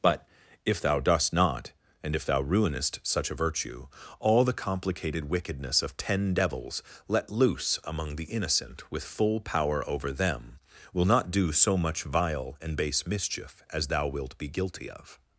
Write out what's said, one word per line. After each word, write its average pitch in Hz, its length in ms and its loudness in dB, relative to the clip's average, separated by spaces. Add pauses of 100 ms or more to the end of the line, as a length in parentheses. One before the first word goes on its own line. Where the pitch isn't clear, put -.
But 82 260 2 (380)
if 104 160 2
thou 73 180 2
dost 82 340 4
not, 82 380 2 (320)
and 78 120 -2
if 76 100 -4
thou 69 160 2
ruinest 76 600 0
such - 260 -2
a - 60 -6
virtue, 65 520 -4 (320)
all 113 240 6
the 123 100 2
complicated 87 760 -4
wickedness 73 520 -2
of - 160 -8
ten 98 360 0
devils, 82 480 -2 (260)
let 101 220 0
loose 113 540 2
among 78 320 -4
the 80 100 -6
innocent 76 680 -4
with 76 120 -4
full 110 360 0
power 76 480 0
over 71 240 -2
them, 67 480 -2 (340)
will 90 120 4
not 104 260 4
do 98 200 4
so - 260 4
much 82 260 0
vile 71 580 0
and 80 160 -4
base 73 300 -2
mischief - 640 -6
as 76 180 -2
thou 73 200 0
wilt 69 300 -6
be 73 100 -6
guilty 90 420 -4
of. - 300 -18 (180)